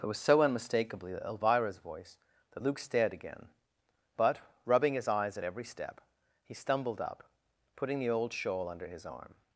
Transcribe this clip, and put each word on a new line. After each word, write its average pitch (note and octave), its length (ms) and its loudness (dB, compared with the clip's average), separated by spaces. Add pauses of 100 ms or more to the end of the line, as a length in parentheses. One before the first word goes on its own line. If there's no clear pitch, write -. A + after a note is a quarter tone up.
It - 60 -4
was G#2+ 100 -4
so D3+ 240 6
unmistakably A2+ 720 0
Elvira's G#2 640 2
voice E2+ 400 -12 (360)
that - 100 -8
Luke C#3 180 0
stared A2+ 340 2
again, - 360 -14 (640)
but, A#2+ 240 4 (260)
rubbing C3 300 6
his B2 140 -2
eyes G#2 280 0
at F#2 80 -4
every F#2 220 -6
step, - 360 -10 (420)
he - 100 -16
stumbled B2 480 -2
up, - 220 -6 (520)
putting C#3 240 -4
the B2 100 0
old A#2 220 0
shawl F#2 380 -4
under F2 180 -8
his F2 200 -12
arm. - 300 -14 (180)